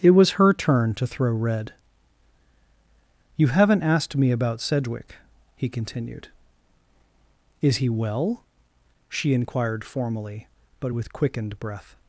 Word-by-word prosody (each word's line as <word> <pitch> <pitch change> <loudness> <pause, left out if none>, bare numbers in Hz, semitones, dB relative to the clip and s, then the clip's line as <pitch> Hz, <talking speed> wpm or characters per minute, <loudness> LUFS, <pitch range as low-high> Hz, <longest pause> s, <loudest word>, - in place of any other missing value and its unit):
It 175 -1 +10
was 190 0 +8
her 195 0 +7
turn 125 - +2
to 125 - -2
throw 125 0 -1
red. 110 -1 -3 1.6
"You 155 - +4
haven't 200 - +5
asked 155 -2 +1
me 135 -2 +4
about 120 -2 -1
Sedgwick," 125 -3 -3 0.4
he 130 - -4
continued. 120 0 -8 1.3
"Is 140 -5 +3
he 130 - 0
well?" 120 - -2 0.6
she 140 -3 0
inquired 115 -3 -2
formally, 110 -4 -7 0.3
but 125 -2 -4
with 115 -3 -6
quickened 110 -8 -4
breath. 105 -3 -11
125 Hz, 125 wpm, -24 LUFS, 115-145 Hz, 1.6 s, It